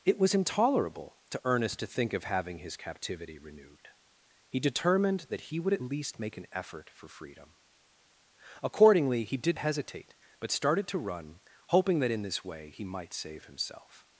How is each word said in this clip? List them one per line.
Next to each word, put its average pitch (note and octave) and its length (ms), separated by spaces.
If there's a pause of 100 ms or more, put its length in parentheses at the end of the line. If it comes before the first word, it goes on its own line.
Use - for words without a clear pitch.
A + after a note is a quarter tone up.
It - 140
was F#3+ 160
intolerable F#3 840 (100)
to - 140
Ernest A#2+ 340
to - 100
think A#2 260
of F#2 100
having F2+ 340
his D#2 180
captivity D#2+ 640
renewed. C#2+ 520 (600)
He C3 100
determined F#3 720
that - 220
he D#3+ 80
would F#3+ 160
at C3 80
least C#3 400
make G#2+ 160
an F2+ 160
effort F2 360
for - 200
freedom. D2 460 (1080)
Accordingly C#3 600
he C3+ 100
did D#3 240
hesitate, D3 580 (240)
but A2+ 120
started E3+ 380
to F3+ 100
run, E2+ 400 (300)
hoping F3+ 280
that B2+ 140
in A2 100
this G2+ 240
way D#2 240
he G2 160
might F#2 280
save D#2 320
himself. - 600 (140)